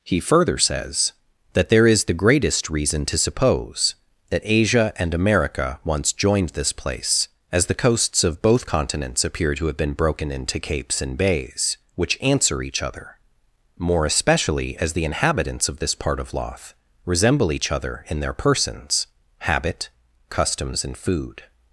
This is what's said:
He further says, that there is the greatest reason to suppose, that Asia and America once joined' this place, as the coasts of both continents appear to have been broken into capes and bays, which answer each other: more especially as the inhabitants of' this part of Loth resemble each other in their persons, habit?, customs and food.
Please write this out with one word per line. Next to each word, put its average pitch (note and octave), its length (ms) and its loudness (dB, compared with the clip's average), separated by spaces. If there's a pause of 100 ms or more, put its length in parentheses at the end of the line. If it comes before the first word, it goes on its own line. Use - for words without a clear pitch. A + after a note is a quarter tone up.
He F2 160 0
further D#3 380 2
says, - 560 -2 (400)
that F#2 160 2
there A2+ 180 8
is A2 180 4
the F#2+ 80 0
greatest G2 560 2
reason D2+ 360 -2
to E2 120 -2
suppose, - 800 0 (340)
that F2 160 -2
Asia A2 500 4
and E2+ 180 -2
America E2 720 0
once D2 300 0
joined' G2+ 360 2
this D2 220 -4
place, - 560 -4 (240)
as F2+ 140 2
the - 100 -2
coasts - 480 2
of E2 180 0
both A2+ 260 4
continents C#2+ 600 -2
appear D2+ 300 0
to D#2+ 120 -4
have C#2+ 100 -4
been D2 180 -2
broken D#2 360 0
into C2 280 -6
capes - 420 -4
and C2 160 -4
bays, - 640 -2 (160)
which - 260 -2
answer B2 420 2
each C2+ 180 -6
other: - 360 -10 (600)
more E2+ 280 2
especially D2+ 720 0
as D#2+ 160 -2
the E2 120 -2
inhabitants D2+ 600 -2
of' C#2 140 -8
this - 160 -4
part D2 240 -2
of C#2 120 -10
Loth A1+ 420 -8 (300)
resemble F#2+ 460 2
each - 220 -2
other B1+ 340 -6
in D2+ 140 -4
their C2+ 140 -4
persons, - 720 -2 (300)
habit?, D#2 500 -2 (400)
customs - 560 -2
and C2 120 -8
food. C#2+ 460 -4 (300)